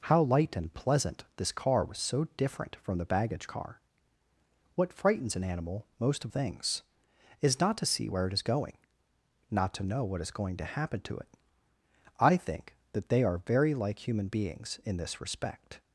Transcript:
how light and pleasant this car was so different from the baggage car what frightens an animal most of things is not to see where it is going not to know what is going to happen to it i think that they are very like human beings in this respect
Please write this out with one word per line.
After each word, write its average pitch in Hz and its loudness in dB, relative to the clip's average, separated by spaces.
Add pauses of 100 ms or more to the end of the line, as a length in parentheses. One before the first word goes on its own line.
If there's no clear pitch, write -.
how 160 6
light 143 4
and 82 -4
pleasant - 0 (120)
this - -2
car 127 2
was 95 -12
so 147 0 (100)
different - -2
from 95 -2
the 87 0
baggage 101 0
car - -8 (960)
what 180 2
frightens 190 2
an 92 0
animal 90 -4 (140)
most 135 0
of 110 -8
things 120 -4 (580)
is 135 2
not 208 2
to - -4
see 110 -2
where 95 0
it 92 -2
is 98 -2
going 123 -2 (720)
not 95 2
to 98 -6
know 107 0
what 95 -2
is - -6
going 92 -4
to 80 -6
happen 143 -4
to - -8
it - -12 (920)
i 160 6
think - -8 (200)
that 104 -2
they 123 6
are 87 2
very 143 2
like 104 -2
human 104 0
beings 107 -4
in 104 -2
this - -6
respect - -10 (160)